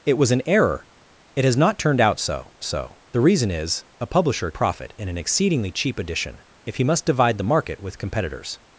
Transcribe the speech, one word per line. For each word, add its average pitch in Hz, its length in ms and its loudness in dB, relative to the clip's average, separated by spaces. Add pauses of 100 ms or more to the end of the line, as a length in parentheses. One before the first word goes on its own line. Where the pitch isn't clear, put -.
It 139 140 2
was 127 140 4
an 127 160 2
error. 147 400 2 (480)
It 131 100 0
has 127 100 2
not 170 220 2
turned 139 240 2
out 107 180 2
so - 440 -8
so. 67 360 -8 (140)
The 123 60 2
reason 135 300 4
is, 82 340 -4 (160)
a 120 60 -4
publisher 131 480 0
profit 85 440 -4
in 101 120 -8
an 87 100 -6
exceedingly 123 520 0
cheap - 280 -4
edition 82 420 -6 (240)
if 113 120 -8
he 131 60 0
must 156 220 0
divide 123 320 2
the 98 60 -4
market 120 360 -2
with 95 200 -10
competitors. 87 600 -6 (200)